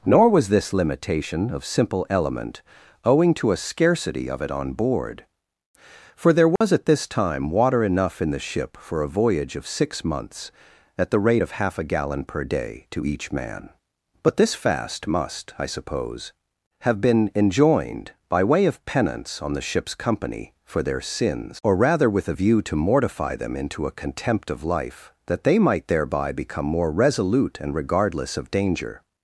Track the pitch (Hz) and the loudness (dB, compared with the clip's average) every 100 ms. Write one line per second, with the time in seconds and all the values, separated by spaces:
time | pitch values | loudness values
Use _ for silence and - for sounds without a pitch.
0 | 92 139 233 196 98 101 - 95 82 67 | 6 8 8 6 4 2 2 0 0 -2
1 | - 80 - 80 110 73 - - 117 95 | -2 -2 -2 -4 -4 -4 -2 0 0 0
2 | - 95 73 62 57 - _ - - _ | 0 0 0 -4 -8 -12 _ -20 -20 _
3 | 117 143 175 160 120 87 - - 165 170 | 2 6 6 4 2 0 -4 2 2 2
4 | - 67 64 67 73 69 67 65 120 110 | -2 -4 -6 -4 -4 -4 -4 -2 0 0
5 | 57 58 - _ _ _ _ _ - - | -4 -12 -18 _ _ _ _ _ -20 -20
6 | - _ 170 165 165 170 214 170 - 151 | -20 _ 4 6 4 4 2 2 4 0
7 | - - 92 69 71 92 127 123 104 92 | 0 -2 -2 -2 0 2 2 2 2 2
8 | 92 - 80 69 - - 65 - - 80 | 0 -2 -2 -2 -4 -6 -6 -10 -6 -4
9 | 73 82 117 82 69 - - - 151 - | -2 0 2 2 -2 -8 -10 -4 -4 -2
10 | 85 71 53 - - _ - _ _ - | -4 -4 -8 -14 -18 _ -20 _ _ -4
11 | 92 107 107 117 82 - 98 - 76 82 | 0 2 2 2 0 -2 -4 -4 -4 -4
12 | 71 69 - 76 69 69 57 57 _ - | -2 -4 -6 -8 -4 -4 -4 -12 _ -6
13 | 73 71 - 71 58 50 - _ _ _ | -4 -4 -6 -8 -6 -12 -16 _ _ _
14 | _ _ 160 - 226 - 117 69 55 - | _ _ 0 2 0 0 -2 -2 -4 -8
15 | - 85 65 - - - 69 - - 71 | -2 -2 -2 -10 -16 -8 -8 -8 -6 -6
16 | 58 60 - _ _ _ _ _ 123 104 | -6 -10 -14 _ _ _ _ _ -2 2
17 | 120 113 107 104 104 92 151 127 62 55 | 4 4 4 4 2 4 4 4 -2 -10
18 | - _ _ 87 98 165 190 - - 139 | -14 _ _ 0 4 4 2 0 -4 0
19 | 92 58 69 - 73 71 - 87 - - | 0 -2 -10 -8 -4 -4 -2 -4 -4 -4
20 | 123 110 60 57 - _ _ - 69 65 | -2 -2 -4 -8 -12 _ _ -4 -2 -4
21 | - - 113 62 55 - 110 92 127 165 | -6 -2 -2 -2 -8 -2 0 4 4 4
22 | 127 98 - 76 98 113 - 76 85 135 | 2 2 -2 0 2 2 2 0 2 2
23 | 113 - 69 62 60 64 71 - 69 - | 0 -2 -6 -4 -6 -6 -6 -6 -6 -6
24 | 71 - - 110 - 67 80 85 62 - | -10 -6 -2 -2 -2 -6 -2 -4 -4 -12
25 | - _ - 87 - 202 170 90 - 82 | -20 _ -4 0 2 4 4 2 0 0
26 | 69 73 71 64 64 - 73 82 82 80 | 0 -2 -4 -6 -8 -6 -2 0 0 2
27 | 139 - 95 127 104 - 73 76 69 87 | 2 2 0 0 0 -4 -4 -4 -2 0
28 | 104 76 67 - 64 98 98 82 57 52 | 0 -2 -6 -8 -4 -2 0 -2 -4 -12
29 | _ _ | _ _